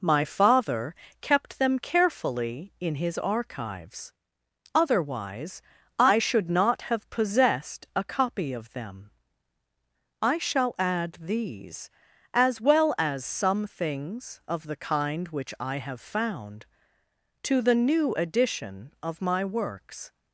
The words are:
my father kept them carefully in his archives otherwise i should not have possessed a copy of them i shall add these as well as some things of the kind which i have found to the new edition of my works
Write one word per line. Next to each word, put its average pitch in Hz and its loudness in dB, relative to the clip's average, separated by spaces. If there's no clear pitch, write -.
my 151 2
father 175 2
kept - 0
them 262 2
carefully 139 0
in 165 -2
his 165 -2
archives 117 -6
otherwise 143 0
i 233 6
should 214 0
not 190 2
have - -4
possessed 208 0
a 190 2
copy 202 0
of 113 -6
them 104 -10
i 262 2
shall 254 0
add 180 0
these 160 -6
as 254 4
well 302 4
as 139 -2
some 208 0
things 160 -6
of 165 -4
the 151 -4
kind 151 0
which 147 -6
i 131 -4
have 131 -8
found 123 -4
to 262 2
the 233 4
new 285 2
edition 147 -2
of 160 -6
my 185 0
works 190 -8